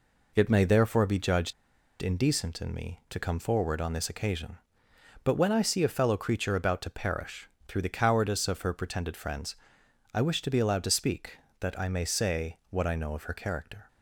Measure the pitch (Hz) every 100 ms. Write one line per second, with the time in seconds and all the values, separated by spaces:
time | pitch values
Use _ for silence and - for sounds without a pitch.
0 | _ _ _ - 104 107 92 107 113 117
1 | 101 101 - 90 87 - _ _ _ _
2 | 92 90 135 143 87 - 85 82 80 85
3 | _ - - 85 - 113 82 78 82 82
4 | - - 107 87 80 85 _ _ _ _
5 | - - - 131 185 226 - 190 147 -
6 | 127 104 - 113 - 98 92 90 - -
7 | 98 82 87 - - _ - 98 90 -
8 | 117 113 104 101 - 90 95 85 90 -
9 | 85 - 82 71 92 - _ _ _ _
10 | _ 107 151 156 - 127 107 98 92 -
11 | 143 90 - - _ _ 95 - 92 92
12 | 87 - 107 82 82 - _ 92 85 82
13 | 76 76 - - 101 78 - 104 - _